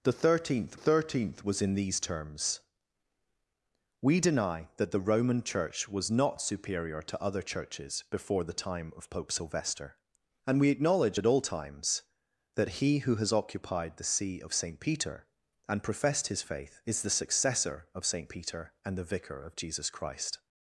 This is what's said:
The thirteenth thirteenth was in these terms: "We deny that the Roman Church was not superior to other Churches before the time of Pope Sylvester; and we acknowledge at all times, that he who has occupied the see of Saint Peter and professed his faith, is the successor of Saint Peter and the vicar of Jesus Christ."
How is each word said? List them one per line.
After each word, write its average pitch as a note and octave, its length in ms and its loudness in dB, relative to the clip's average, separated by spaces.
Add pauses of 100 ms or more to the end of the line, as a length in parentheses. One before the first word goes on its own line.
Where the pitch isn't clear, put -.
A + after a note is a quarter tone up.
The C3+ 80 6
thirteenth D#3+ 680 2
thirteenth D#3 720 2
was G2+ 180 0
in G2 120 2
these G2 260 0
terms: D2+ 600 -4 (1400)
"We D#3 180 6
deny G#2 580 2
that G#2 120 2
the G2 180 2
Roman A#2+ 360 4
Church - 440 -2
was G2 220 -2
not B2+ 320 2
superior E2+ 600 -4
to - 200 -6
other G2 200 -2
Churches - 680 -8
before F#2+ 320 0
the E2+ 180 -4
time E2+ 360 -6
of - 120 -16
Pope E2 220 -6
Sylvester; - 680 -6 (460)
and C3 160 2
we C#3+ 100 8
acknowledge C#3+ 500 4
at G2+ 80 2
all B2+ 160 6
times, C#2+ 600 -4 (500)
that F#2+ 260 0
he C#3+ 200 4
who B2+ 160 2
has G#2 140 0
occupied F2+ 680 -2
the - 120 -4
see F#2+ 300 -2
of - 140 -8
Saint E2+ 260 -4
Peter D3+ 480 -4 (400)
and G2+ 160 0
professed - 440 0
his G2 140 -2
faith, - 440 -10
is A2+ 160 -2
the G2+ 80 -2
successor D#2+ 840 0
of F#2 120 -6
Saint E2 240 -2
Peter E2+ 420 -10 (140)
and G2 120 -2
the F2 120 -6
vicar C#2+ 320 -6
of E2 140 -14
Jesus D#2 340 -6
Christ." - 500 -8 (220)